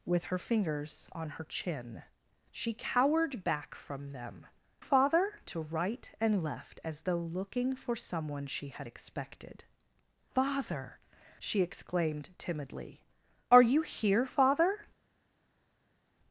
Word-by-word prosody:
With 175 0 +1
her 185 - -1
fingers 160 -8 -2
on 160 -2 -6
her 160 - -8
chin, 135 - -5 0.5
she 230 - -2
cowered 275 - +2
back 150 -3 -2
from 140 0 -9
them 120 -3 -11 0.3
father 330 +10 +4
to 165 - -5
right 170 - -3
and 215 -5 +2
left 155 - -7
as 160 -1 -6
though 180 -2 +1
looking 195 +10 -2
for 240 -2 -3
someone 150 -9 -4
she 140 +1 -4
had - - -9
expected. - - -10 0.7
"Father!" 275 +1 -1 0.4
she 200 - +1
exclaimed 170 -4 -2
timidly. 150 -6 -6 0.5
"Are 250 0 +14
you 260 +6 +5
here, 220 -4 +2
father?" 330 +11 +4
185 Hz, 120 wpm, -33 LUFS, 155-255 Hz, 0.7 s, Are